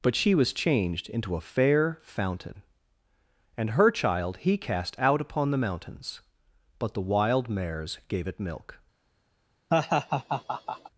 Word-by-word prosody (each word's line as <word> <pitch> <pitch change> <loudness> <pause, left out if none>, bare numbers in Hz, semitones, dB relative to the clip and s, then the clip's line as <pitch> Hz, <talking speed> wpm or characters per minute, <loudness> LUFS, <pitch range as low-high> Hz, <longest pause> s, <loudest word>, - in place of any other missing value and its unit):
But 125 -2 +2
she 205 - +4
was 135 -9 +4
changed 95 - 0
into 110 -6 -3
a 80 -1 -8
fair 150 +5 +3
fountain; 95 +1 -6 0.9
and 110 -1 -2
her 205 - +7
child 90 - -1
he 190 - +2
cast 90 - -4
out 140 +3 +4
upon 145 -1 -1
the 140 - +1
mountains, 95 -9 -6 0.6
but - - -4
the 95 -2 -3
wild 110 +6 +2
mares 85 -7 -5
gave 95 -3 -4
it 95 - -7
milk. 85 -6 -9
110 Hz, 130 wpm, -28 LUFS, 90-140 Hz, 0.9 s, her